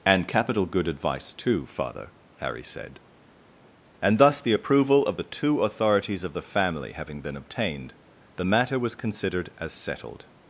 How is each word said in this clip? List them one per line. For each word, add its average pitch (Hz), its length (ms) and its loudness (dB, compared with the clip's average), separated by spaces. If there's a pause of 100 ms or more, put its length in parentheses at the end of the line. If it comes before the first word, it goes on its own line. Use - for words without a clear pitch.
"And 95 240 4
capital 110 380 2
good 85 220 -2
advice 71 440 -4
too, 87 360 -2
father," 57 440 -8 (260)
Harry 62 260 -6
said. - 360 -12 (1000)
And 104 160 4
thus 143 240 6
the 113 120 2
approval 139 540 4
of 90 120 -2
the - 120 -6
two 147 340 0
authorities 104 640 0
of 80 100 -6
the 82 80 -4
family 82 500 -2
having 76 320 -10
been 71 140 -6
obtained, 69 580 -6 (420)
the 92 80 -4
matter 120 340 2
was 120 160 -2
considered 90 640 -4
as 82 140 -6
settled. - 540 -8 (240)